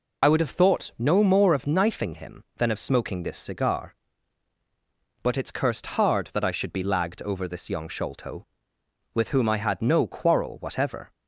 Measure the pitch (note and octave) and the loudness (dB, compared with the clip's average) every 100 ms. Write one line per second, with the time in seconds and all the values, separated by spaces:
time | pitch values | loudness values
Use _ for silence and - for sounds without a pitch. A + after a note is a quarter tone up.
0 | _ _ D3 D#3 D3+ - F#3 - - - | _ _ 4 4 0 4 4 4 -4 -2
1 | A#2+ F#3+ G#3 G3 G3+ C#3+ D3 E3+ G#3+ - | 2 4 4 6 4 4 2 2 2 0
2 | F#2+ D#2+ A#1+ G#1+ _ - A#2 G#2+ - C3 | -6 -6 -12 -16 _ -2 0 0 2 2
3 | - F#2 E2 - - F#2+ C3 D#2 - _ | 0 -4 -4 -4 -4 -2 -2 -2 -6 _
4 | _ _ _ _ _ _ _ _ _ _ | _ _ _ _ _ _ _ _ _ _
5 | _ _ B2 B2 - - C3 A2+ - - | _ _ -2 -2 -4 -2 -2 -2 -4 0
6 | G3+ G#2+ F2+ - G2 - F2+ F#2+ F#2+ F#2 | 2 2 -2 -2 -2 -2 -4 -4 -2 0
7 | E2+ - G2+ F#2 F#2 E2+ - F2+ E2 - | -2 -6 -6 -4 -4 -4 -4 -4 -6 -6
8 | D#2+ C#2 C2 D#2 - _ _ _ _ _ | -6 -6 -10 -10 -14 _ _ _ _ _
9 | _ A#2 A2 C3+ A2+ G#2+ G#2+ F#2+ A2+ D#3+ | _ -2 0 2 2 0 0 0 2 2
10 | A2+ - E3+ C#3+ C#2+ A1 - - C#3 - | 0 0 2 2 0 -6 -8 -4 -4 -4
11 | - _ | -14 _